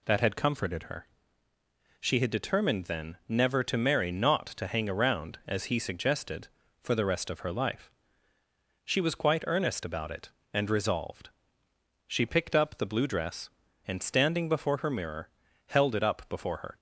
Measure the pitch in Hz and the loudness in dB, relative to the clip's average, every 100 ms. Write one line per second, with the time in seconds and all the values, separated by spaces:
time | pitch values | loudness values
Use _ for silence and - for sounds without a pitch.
0 | - 104 110 - 147 143 92 82 - 85 | 2 4 4 2 -2 0 -2 -2 -6 -12
1 | - _ _ _ _ _ _ _ _ _ | -12 _ _ _ _ _ _ _ _ _
2 | - 123 120 107 - 196 202 104 90 82 | 0 2 2 0 0 2 2 0 -2 -4
3 | 78 80 - 113 127 131 123 120 123 143 | -6 -10 -2 2 4 2 0 0 2 2
4 | 87 90 123 151 - - 95 113 107 95 | 0 2 2 2 -2 -10 -4 -2 -2 2
5 | 127 95 80 - - 95 - 120 - 87 | 2 0 -6 -12 -6 -6 -2 -2 -2 -2
6 | 131 143 - 95 - _ _ _ - 113 | 0 0 -4 -10 -10 _ _ _ -2 0
7 | 98 90 - 85 90 98 131 - - _ | 2 0 -2 -6 -4 -2 -4 -4 -16 _
8 | _ _ _ _ _ _ _ _ - 196 | _ _ _ _ _ _ _ _ -2 0
9 | 165 - 151 156 - 175 165 - 87 82 | 0 2 2 2 2 0 0 -2 -4 -4
10 | 78 76 - _ _ 104 104 107 104 85 | -6 -8 -12 _ _ -2 2 2 2 0
11 | 78 - - _ _ _ _ _ _ _ | -2 -12 -20 _ _ _ _ _ _ _
12 | _ - - 165 - 156 151 - 104 107 | _ -2 2 2 4 2 2 -2 -2 0
13 | 135 92 82 - - _ _ _ - 95 | 0 0 -2 -6 -16 _ _ _ -8 -6
14 | - 131 147 170 165 156 - 143 151 120 | 0 2 2 2 0 0 0 0 0 -2
15 | 82 78 - _ _ _ _ 143 143 107 | -4 -6 -10 _ _ _ _ 4 4 2
16 | 107 - - 90 95 80 - - | 0 0 -6 -6 -4 -4 -8 -12